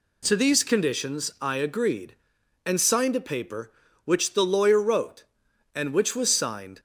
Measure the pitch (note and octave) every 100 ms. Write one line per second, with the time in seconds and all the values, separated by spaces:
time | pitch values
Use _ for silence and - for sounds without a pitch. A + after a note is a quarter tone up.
0 | _ _ - G3+ C4+ C#4+ - A3+ D#3 A#2+
1 | C3+ D3 - - C#3 C3+ D3 F3 A#3 A2
2 | F2+ _ _ _ _ _ - F#3 - A3+
3 | C4 B3 - C3+ A#2 G#2+ A#2 _ _ _
4 | - F3+ - G3+ F#3 G3 G#3 G#3+ G#3 G#3
5 | - - _ _ _ _ _ D3 C#3+ D3+
6 | G#3+ B3 A#3+ - B2+ G#2 F#2+ F#2+